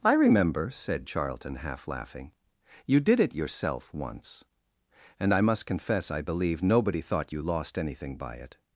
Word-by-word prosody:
"I 215 - +7
remember," 245 - +5
said - - -5
Charlton 65 -1 -5
half - - -9
laughing, 65 +3 -9 0.5
"you 140 +2 +6
did 225 - +5
it - - +3
yourself 75 -5 -4
once; - - -10 0.8
and 100 +1 +4
I 95 - +4
must 110 0 +3
confess - - -2
I 75 - -3
believe 85 +1 -2
nobody 100 -4 +3
thought - - -3
you 75 -1 -5
lost 80 -1 -3
anything 70 -2 -6
by 65 -2 -9
it." 60 +1 -16
85 Hz, 165 wpm, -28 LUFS, 70-105 Hz, 0.8 s, I